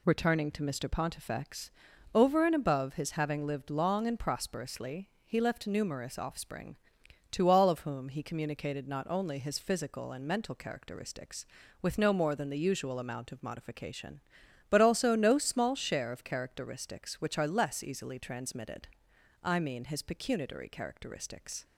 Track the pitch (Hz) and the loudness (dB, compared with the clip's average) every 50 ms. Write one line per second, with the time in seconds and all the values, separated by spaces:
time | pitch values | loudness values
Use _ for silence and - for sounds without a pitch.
0 | _ 175 156 - - 170 160 160 147 147 - - 147 139 135 - - 135 - - | _ 4 2 4 4 4 4 4 2 -2 -2 -2 -4 -4 -2 -2 -2 -2 0 0
1 | 165 165 - - - - 113 117 147 _ - - - - _ _ - - - - | 0 -2 -4 -6 -6 -4 -4 -4 -4 _ -10 -12 -12 -12 _ _ -20 -20 -20 -20
2 | - - - 220 247 269 285 320 320 339 330 302 233 170 147 135 135 135 - - | -20 2 6 8 8 8 8 4 4 6 4 4 4 4 4 4 2 -4 -4 -4
3 | 143 - - 160 151 143 151 147 147 147 147 135 - - 147 147 165 185 202 208 | -4 -2 0 0 0 0 0 -2 -2 -2 -4 -4 -4 -4 0 2 2 2 2 2
4 | 226 233 233 214 - 170 127 - - - - 117 120 135 - - - 127 143 180 | 0 -2 -2 -2 -2 -2 -2 -2 -4 -8 -8 -10 -8 -10 -8 -8 -8 -8 -8 -8
5 | 196 _ _ _ _ _ - 226 233 240 240 - - 214 196 208 214 185 143 127 | -10 _ _ _ _ _ 0 2 2 2 0 0 -4 -2 0 0 0 0 -2 -4
6 | 120 123 - - - 135 - - - _ - - - - - _ _ _ _ _ | -6 -8 -8 -8 -8 -8 -8 -10 -10 _ -10 -12 -12 -14 -16 _ _ _ _ _
7 | _ - - _ _ _ - - 185 175 180 190 196 185 165 - - 156 139 135 | _ -20 -20 _ _ _ 0 4 6 8 8 10 8 8 4 2 -2 -6 -6 -6
8 | 127 135 131 151 143 - 170 160 156 151 147 - - 147 139 139 131 139 139 135 | -8 -6 -6 -6 -6 -4 -4 -2 -2 -2 -4 -4 -4 -4 -4 -4 -6 -4 -6 -6
9 | 135 - 170 190 190 160 139 135 123 147 143 - - - 190 170 156 135 - 127 | -4 -2 -2 -2 -2 -2 -4 -4 -6 -6 -6 -6 -2 -2 -2 -2 -2 -6 -6 -8
10 | 123 127 131 127 135 147 180 226 220 - 135 _ - 110 - - - - 85 - | -8 -8 -8 -8 -4 -2 -2 -2 -2 -6 -10 _ -8 -10 -10 -10 -12 -12 -12 -12
11 | - - - - - _ - - - - - - - - _ _ - 180 - - | -12 -12 -12 -14 -14 _ -14 -14 -14 -14 -20 -20 -20 -20 _ _ -2 -2 2 4
12 | 208 208 202 185 165 151 147 147 143 139 143 143 160 190 196 - - 131 127 123 | 4 4 6 4 2 2 2 -2 -4 -4 -2 0 2 2 0 0 -2 -4 -6 -6
13 | 123 123 117 117 117 - 139 131 - 117 117 117 - - 117 - - 82 - - | -6 -6 -6 -8 -8 -12 -14 -10 -8 -8 -8 -8 -10 -14 -12 -10 -10 -10 -10 -10
14 | - - - 147 _ _ _ - - - - - _ _ - 208 220 233 226 - | -12 -12 -16 -16 _ _ _ -20 -20 -20 -20 -20 _ _ 8 8 8 8 8 6
15 | - 240 226 220 214 214 262 294 - - - 254 240 247 269 - - - 170 143 | 4 4 4 6 8 6 6 6 4 0 2 2 2 2 0 -2 -2 0 0 0
16 | 120 117 123 - - - 147 127 127 131 _ - 127 120 123 - - - - - | 0 -2 -6 -10 -6 -4 -4 -4 -4 -6 _ -10 -8 -8 -8 -10 -10 -10 -12 -12
17 | - - - - - 151 - 165 151 147 175 226 226 139 - - - 139 135 - | -10 -12 -8 -6 -6 -2 0 0 0 2 2 0 0 0 -2 -8 -8 -8 -8 -8
18 | - 127 127 127 - - 131 123 131 - - 123 110 - - - - - - _ | -8 -10 -10 -10 -10 -8 -8 -8 -8 -8 -8 -8 -10 -10 -12 -14 -14 -18 -20 _
19 | _ _ _ _ _ _ _ _ - 180 175 175 165 143 127 120 120 131 156 - | _ _ _ _ _ _ _ _ -2 0 0 0 0 -2 -4 -6 -6 -6 -6 -6
20 | - - 170 _ - - 262 185 135 - - 67 64 - - - 101 71 - - | -6 -8 -8 _ -2 -2 0 0 -2 -6 -8 -10 -10 -12 -8 -8 -8 -8 -8 -12
21 | - 117 104 - - - - - _ - - - - _ _ | -14 -14 -12 -12 -12 -12 -14 -16 _ -12 -12 -12 -12 _ _